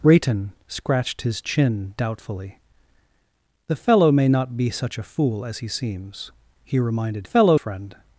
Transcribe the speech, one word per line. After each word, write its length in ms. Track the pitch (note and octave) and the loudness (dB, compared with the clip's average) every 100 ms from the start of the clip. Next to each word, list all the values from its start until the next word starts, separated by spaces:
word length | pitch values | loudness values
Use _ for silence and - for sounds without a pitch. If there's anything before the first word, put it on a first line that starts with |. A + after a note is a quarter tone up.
Rayton 500 | D3+ E3+ - G#2 G2 - _ | 6 6 4 -2 -4 -12 _
scratched 540 | - - C3 B2 - | -10 -2 -2 -2 -6
his 200 | A#2+ A2 | -6 -6
chin 520 | - - C3+ G#2+ F#2+ | -4 0 2 0 -6
doubtfully. 640 | - A#2 A2+ - F#2+ F#2+ - _ _ _ _ _ _ _ _ _ _ - | -6 -6 -6 -10 -12 -12 -18 _ _ _ _ _ _ _ _ _ _ -6
"The 80 | |
fellow 360 | D#3 - A3 E3 | -4 4 6 6
may 160 | C#3+ C3+ | 6 4
not 300 | C3 B2+ A#2+ | 2 0 -4
be 120 | B2 | -4
such 280 | - B2 - | -4 -8 -8
a 60 | |
fool 420 | - - C#3 G#2+ | -8 -2 -2 -2
as 140 | A#2 G#2+ | -8 -10
he 80 | A2 | -10
seems," 640 | - A#2+ F#2+ G2 - - _ _ _ | -6 -6 -8 -12 -16 -18 _ _ _
he 160 | _ C3 | _ -2
reminded 480 | A#2+ A2+ A2 G#2+ | 0 -2 -4 -6
fellow 360 | F#2+ A#3+ G3+ | 0 4 6
friend. 400 | D#3 A2 F#2+ G2+ - _ | 4 0 -10 -12 -18 _